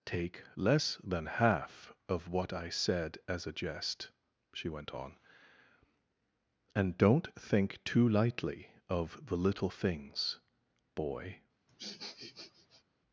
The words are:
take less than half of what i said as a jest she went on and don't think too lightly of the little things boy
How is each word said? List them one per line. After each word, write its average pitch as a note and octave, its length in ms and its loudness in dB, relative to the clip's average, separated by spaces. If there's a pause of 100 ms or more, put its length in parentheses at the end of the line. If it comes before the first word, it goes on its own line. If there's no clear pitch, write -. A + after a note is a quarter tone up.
take F2 380 -4 (120)
less C3 420 2
than F2 280 -4
half - 680 0 (160)
of F2 180 -2
what F2+ 240 -2
i E2+ 180 -6
said E2+ 480 -2 (100)
as F2 200 -4
a D#2 40 -6
jest - 580 -6 (420)
she - 160 -8
went D2 280 -8
on C2 200 -10 (1600)
and F#2+ 220 2
don't A#2 380 6
think - 480 2
too A#2+ 260 4
lightly G#2+ 640 0 (180)
of E2+ 380 -2
the F2+ 100 -2
little F#2+ 320 0
things - 720 -4 (560)
boy D2+ 480 -6 (1700)